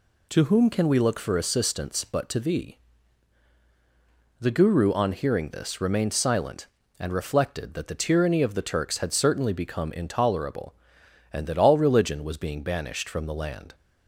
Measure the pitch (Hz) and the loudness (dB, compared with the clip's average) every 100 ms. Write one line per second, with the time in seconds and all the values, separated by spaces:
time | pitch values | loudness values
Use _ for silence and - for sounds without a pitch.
0 | _ _ _ - 143 214 240 - 165 135 | _ _ _ 2 4 6 4 4 2 4
1 | 117 - - 90 - 123 110 - 73 - | 4 0 -2 0 0 0 0 -4 -6 -8
2 | - - - 123 131 165 - - _ _ | -4 -6 -4 -4 -2 -4 -6 -18 _ _
3 | _ _ _ _ _ _ _ _ _ _ | _ _ _ _ _ _ _ _ _ _
4 | _ _ _ _ 120 120 202 180 101 98 | _ _ _ _ -2 4 6 6 4 4
5 | 98 92 139 104 76 - - - 95 104 | 0 0 0 0 -2 -8 -12 -4 0 0
6 | 107 - 135 113 67 - - _ _ _ | 0 0 0 0 -2 -12 -20 _ _ _
7 | 90 90 - 139 135 - - 80 - - | -4 -4 0 0 0 -6 -12 -12 -10 -6
8 | - 165 175 165 127 98 - 85 73 - | 0 2 2 2 0 -2 -2 -4 -4 -4
9 | 90 - 143 139 123 90 85 - 80 - | -4 0 0 2 -2 -2 -6 -6 -6 -6
10 | 85 - 120 90 71 - - _ _ _ | -6 0 0 0 -6 -8 -14 _ _ _
11 | _ _ _ 78 78 80 117 151 151 123 | _ _ _ -8 -4 4 6 6 4 4
12 | 101 73 76 76 82 73 76 87 71 - | 2 -4 -8 -6 -6 -6 -4 -4 -4 -8
13 | - 85 78 76 76 57 50 - _ _ | -6 -6 -6 -6 -8 -10 -16 -20 _ _